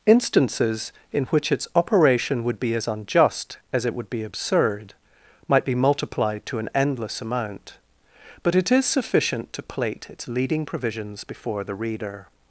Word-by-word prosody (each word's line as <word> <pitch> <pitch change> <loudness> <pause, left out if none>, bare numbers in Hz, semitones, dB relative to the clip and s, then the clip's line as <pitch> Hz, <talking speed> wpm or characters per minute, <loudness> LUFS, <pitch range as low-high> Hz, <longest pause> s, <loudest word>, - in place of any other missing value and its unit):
Instances 125 - +4 0.2
in 140 - +1
which 150 +2 +1
its - - 0
operation 145 - +4
would 120 0 -2
be 120 -2 -1
as 115 -2 -2
unjust 105 -1 +2
as 125 -2 0
it 120 - 0
would 120 - -8
be 115 -3 -4
absurd, 105 -1 0 0.5
might - - +4
be 130 - 0
multiplied 125 -5 0
to 130 - -4
an 110 0 -4
endless 135 -6 -1
amount; 110 -4 -5 0.7
but 175 +1 +1
it 185 +5 +3
is 260 +1 +6
sufficient 270 -4 +1
to - - -6
plate - - -5
its - - -11
leading 130 +6 -1
provisions 110 -6 -5
before 100 -1 -6
the 100 - -7
reader. 105 -2 -6
120 Hz, 160 wpm, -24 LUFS, 110-145 Hz, 0.7 s, is